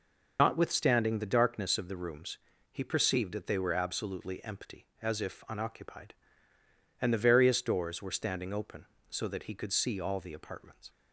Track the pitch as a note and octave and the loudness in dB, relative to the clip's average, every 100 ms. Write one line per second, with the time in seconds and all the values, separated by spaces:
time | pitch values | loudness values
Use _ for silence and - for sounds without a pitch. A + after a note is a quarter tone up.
0 | _ _ _ - C#3 - - - C#3 A#2+ | _ _ _ 2 2 4 0 2 4 4
1 | A2 A2 G2+ A#2+ A#2+ - F#2+ - F2+ F#2 | 4 0 2 4 4 2 -2 -2 -2 -6
2 | F2 D2+ - - _ _ _ - C3 D#3 | -6 -8 -12 -14 _ _ _ -8 -2 0
3 | - C3 F#2+ G2 - G2 F#2 E2+ F2+ - | 2 0 0 -6 -2 0 2 0 0 -2
4 | G#2 F#2+ F#2+ F#2 A2+ G2+ - - _ _ | -4 -6 -6 -6 -8 -10 -12 -16 _ _
5 | A2 G#2 G2 - - G#2+ A2+ - - - | -4 -2 -4 -6 -10 -6 -6 -6 -14 -14
6 | F#2+ - _ _ _ _ _ _ _ _ | -18 -20 _ _ _ _ _ _ _ _
7 | B2+ A2+ A#2+ B2 B2+ A#2+ - F#2+ E2+ E2 | 0 4 8 8 8 4 0 0 -2 -6
8 | G2 - G#2 F#2 F2+ G#2 F2+ D#2+ - _ | -6 -4 -4 -4 -4 -4 -4 -12 -18 _
9 | _ - G#2+ F#2+ - G2+ G#2 - - G2 | _ -6 -4 -4 -6 -6 -2 0 0 -2
10 | F2+ G2 F2 D#2 - - - - - _ | -2 -2 -4 -10 -10 -12 -14 -20 -20 _
11 | _ | _